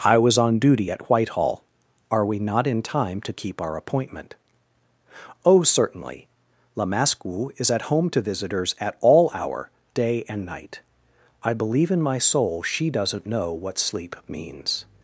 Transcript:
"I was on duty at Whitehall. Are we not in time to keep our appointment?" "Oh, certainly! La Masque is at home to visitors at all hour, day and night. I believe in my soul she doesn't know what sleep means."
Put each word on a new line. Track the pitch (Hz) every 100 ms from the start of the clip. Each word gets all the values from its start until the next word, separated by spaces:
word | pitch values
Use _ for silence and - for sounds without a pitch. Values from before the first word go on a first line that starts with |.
"I | 104 117
was | 120 120
on | 117 113
duty | 139 123 92
at | 92 -
Whitehall. | 117 113 98 69 92 _ _ _ _ _
Are | 113
we | 104 104
not | 104 107
in | 131 113
time | - 151 101 95
to | -
keep | - 98 -
our | 82
appointment?" | 80 - 135 131 80 - - _ _ _ _ _ _ _ - - -
"Oh, | 175 190
certainly! | 160 - 113 92 64 65 _ _ _ _ _
La | -
Masque | 95 101 139 - 95 90 135 -
is | 123
at | 117
home | - 151 170
to | 131
visitors | 104 95 98 98 90 -
at | 104 -
all | 113 156 170
hour, | 92 73 64 67 _ _
day | - 117 117 -
and | 104
night. | 90 82 - - _ _ _ _ _ _
I | 113
believe | 113 110 123 170
in | 180
my | 151 131
soul | - 147 104 82
she | - - 160
doesn't | 123 95 104
know | 107 113 85
what | 82 95 -
sleep | - 101 87 - -
means." | 76 80 69 - - - _